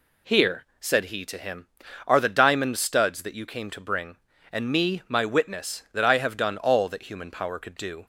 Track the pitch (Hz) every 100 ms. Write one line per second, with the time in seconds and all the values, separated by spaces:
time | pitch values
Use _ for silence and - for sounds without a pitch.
0 | _ _ - 226 107 85 _ _ - 120
1 | 90 104 90 92 98 87 - _ - -
2 | - 135 120 98 135 143 131 117 - 127
3 | 104 90 104 107 107 123 107 104 92 95
4 | 85 87 _ _ _ 113 117 156 175 185
5 | _ 120 110 139 - 92 - - _ 104
6 | 113 127 131 110 107 98 127 123 95 95
7 | - 98 87 - 90 90 - 90 98 82